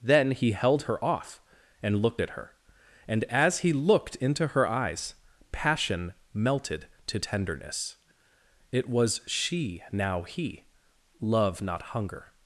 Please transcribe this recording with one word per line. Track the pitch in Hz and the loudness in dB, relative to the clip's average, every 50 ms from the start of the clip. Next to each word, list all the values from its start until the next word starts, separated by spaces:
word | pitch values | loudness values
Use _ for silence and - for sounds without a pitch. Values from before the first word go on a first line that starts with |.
Then | 117 117 143 151 135 135 | 4 6 6 6 6 2
he | 131 - 127 120 | 0 2 2 2
held | 101 - - 127 143 143 - | 2 4 4 4 4 4 2
her | - 110 - - | -2 -2 -2 0
off | 156 160 95 - - - - _ _ - _ _ _ _ _ | -2 -2 -2 -4 -12 -18 -20 _ _ -20 _ _ _ _ _
and | - 107 104 101 | 0 0 2 4
looked | 104 117 - - | 2 2 2 0
at | 87 - | -4 -4
her. | - - 53 - _ _ _ - _ _ - - - - - | -4 -12 -12 -14 _ _ _ -20 _ _ -20 -20 -20 -20 -6
And | - 110 110 110 | -2 -2 -2 0
as | - 120 135 151 180 180 - | 0 2 4 4 4 2 2
he | - 175 151 | 2 2 2
looked | 135 143 185 214 175 - - - | 4 4 4 4 4 4 -2 -6
into | - 127 131 147 - 165 | -2 0 0 2 2 0
her | 147 - 139 123 | 0 2 2 2
eyes, | 90 113 131 123 85 76 - - - - - - - _ _ - _ | 2 2 -2 -2 -2 -4 -6 -8 -10 -12 -18 -20 -20 _ _ -12 _
passion | - - - 151 156 156 - - 101 85 87 87 - _ _ _ - | -8 -2 0 0 2 2 0 -2 -2 -2 -4 -8 -10 _ _ _ -4
melted | 104 110 123 139 139 - - 82 76 - - - _ - | 0 2 2 2 0 -2 -6 -6 -8 -8 -16 -20 _ -10
to | - - | -6 -4
tenderness. | 104 - - - 101 95 85 82 67 - - - - - - - _ _ _ _ _ _ _ _ _ _ _ _ _ _ _ | -4 -4 -2 -2 -2 -2 -2 -4 -6 -8 -10 -8 -8 -8 -8 -10 _ _ _ _ _ _ _ _ _ _ _ _ _ _ _
It | - 123 - - | -2 -2 -2 0
was | 120 120 120 113 - - - | 2 2 4 2 2 -2 -4
she | - - - - - 175 175 156 101 87 85 - - | -6 -4 -4 -2 -2 -2 -2 -4 -4 -6 -8 -10 -4
now | - 101 98 98 92 87 87 | -2 -2 0 0 0 -2 -4
he; | - - - 165 117 - - _ _ _ _ _ _ _ _ _ _ _ _ | -6 -6 -6 -6 -6 -8 -12 _ _ _ _ _ _ _ _ _ _ _ _
love | 110 107 113 113 107 98 87 - | -2 2 4 4 4 2 0 -2
not | 104 92 87 85 - - - | -4 -4 -4 -6 -8 -6 -6
hunger. | 117 104 90 - - - - _ _ _ | -4 -4 -4 -8 -12 -16 -20 _ _ _